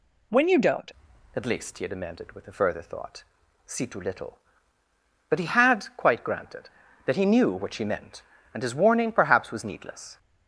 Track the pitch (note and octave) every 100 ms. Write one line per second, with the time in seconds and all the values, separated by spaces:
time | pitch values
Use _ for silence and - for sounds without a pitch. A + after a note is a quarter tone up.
0 | _ _ _ A#3 E4+ F4 F3 - - -
1 | _ - _ B2+ A#2 G#2 - - F2+ F#2+
2 | E2+ E2+ F2+ G2 - - F#2+ E2 - -
3 | - - _ _ _ _ - - B2 G2+
4 | F#2+ - - _ _ _ _ _ _ _
5 | _ _ _ D#3+ E3 A#3+ B3 A3 - -
6 | D3+ A#2 - F#2+ - - - _ _ _
7 | - C3+ G3 A#3 F3+ F#2+ G2 - G#2+ G2
8 | - - _ _ _ A2+ B2 C3 G3+ A#3
9 | A3+ G#3+ D3+ A#2+ - A2 G#2+ E2+ - -
10 | - - _ _